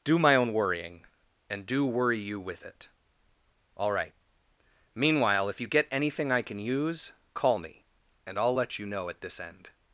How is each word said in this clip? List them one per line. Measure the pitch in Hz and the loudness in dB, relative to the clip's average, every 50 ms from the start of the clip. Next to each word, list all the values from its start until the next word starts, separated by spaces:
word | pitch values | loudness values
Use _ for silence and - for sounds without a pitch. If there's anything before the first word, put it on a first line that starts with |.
| _ | _
"Do | - 160 | 2 4
my | 165 160 147 139 | 6 6 6 6
own | 127 123 117 107 | 6 4 2 2
worrying, | 110 104 95 90 85 82 85 87 87 - - _ _ _ _ _ _ _ _ | 0 2 2 0 -4 -6 -10 -14 -18 -20 -20 _ _ _ _ _ _ _ _
and | 104 101 95 | -10 -8 -6
do | 98 131 139 143 | -4 -2 0 0
worry | 131 113 123 123 120 117 110 | 0 0 0 2 2 0 0
you | 104 101 104 101 | -2 -6 -6 -6
with | 90 92 87 - - | -6 -8 -10 -10 -14
it. | - - _ - - _ _ _ _ _ _ _ _ _ _ _ _ _ _ _ _ _ | -18 -16 _ -20 -20 _ _ _ _ _ _ _ _ _ _ _ _ _ _ _ _ _
All | - 101 104 | -2 0 0
right. | 101 95 82 78 _ _ _ _ _ _ _ _ _ _ _ _ _ _ _ _ _ | 2 0 -2 -4 _ _ _ _ _ _ _ _ _ _ _ _ _ _ _ _ _
Meanwhile, | 110 135 156 156 147 123 104 101 98 98 101 | 0 2 2 4 4 4 4 4 2 2 -2
if | 98 - | -4 -6
you | 120 | -8
get | 117 - 151 151 - | 0 2 0 2 2
anything | 135 135 147 151 - - 151 139 | -2 -2 -2 -2 -2 -2 0 0
I | 127 123 | 0 0
can | 113 - 107 101 | 0 -4 -8 -6
use, | 104 113 127 139 151 160 170 156 - - - _ _ _ _ | -4 -2 -2 -2 -2 -2 -4 -6 -10 -12 -14 _ _ _ _
call | - - 131 117 95 | 0 2 2 2 2
me. | 82 80 - - _ _ _ _ _ _ _ _ _ | -4 -10 -16 -20 _ _ _ _ _ _ _ _ _
And | 95 95 | -8 -2
I'll | 101 110 123 127 | 0 2 2 2
let | 131 123 - - - | 0 -2 -4 -6 -10
you | 104 | -8
know | 101 101 98 90 87 | -6 -6 -6 -6 -6
at | 85 _ | -8 _
this | - 87 - - | -10 -10 -10 -10
end." | 87 85 90 92 90 - _ _ _ _ | -10 -12 -16 -20 -20 -20 _ _ _ _